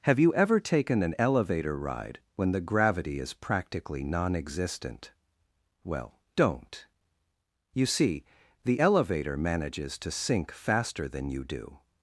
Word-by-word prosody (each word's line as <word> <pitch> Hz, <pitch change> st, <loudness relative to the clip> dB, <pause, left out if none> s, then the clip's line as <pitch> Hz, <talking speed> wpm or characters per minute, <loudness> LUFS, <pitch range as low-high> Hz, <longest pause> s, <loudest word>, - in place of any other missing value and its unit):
Have 140 Hz, -2 st, +6 dB
you 165 Hz, +2 st, +7 dB
ever 200 Hz, +4 st, +5 dB
taken 145 Hz, -, +2 dB
an 85 Hz, -1 st, -1 dB
elevator 95 Hz, -, +2 dB
ride 70 Hz, -3 st, -7 dB, 0.2 s
when 95 Hz, -2 st, +1 dB
the 95 Hz, -, -1 dB
gravity 90 Hz, -6 st, +2 dB
is 65 Hz, -, -7 dB
practically 70 Hz, -3 st, -4 dB
non 85 Hz, +5 st, -1 dB
existent? 80 Hz, +3 st, -6 dB, 0.7 s
Well, -, -, -7 dB, 0.2 s
don't. -, -, +1 dB, 0.9 s
You 130 Hz, 0 st, +3 dB
see, -, -, +2 dB, 0.4 s
the 125 Hz, +3 st, +2 dB
elevator 150 Hz, -, +3 dB
manages 75 Hz, -4 st, -3 dB
to -, -, -7 dB
sink -, -, -1 dB
faster -, -, -1 dB
than 70 Hz, +1 st, -6 dB
you 65 Hz, 0 st, -5 dB
do. 65 Hz, -, -10 dB
90 Hz, 135 wpm, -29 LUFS, -, 0.9 s, you